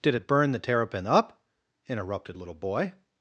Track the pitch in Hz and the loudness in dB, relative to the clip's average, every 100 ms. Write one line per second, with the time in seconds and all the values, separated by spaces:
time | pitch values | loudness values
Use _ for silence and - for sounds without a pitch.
0 | 156 120 - 143 147 123 - 120 113 98 | 2 0 2 4 4 0 0 0 0 -4
1 | 95 175 226 _ _ _ _ _ - 117 | 2 2 2 _ _ _ _ _ -8 -6
2 | 95 101 - 90 87 80 95 104 185 - | -4 -6 -8 -14 -14 -8 -4 -2 -4 -8
3 | _ _ | _ _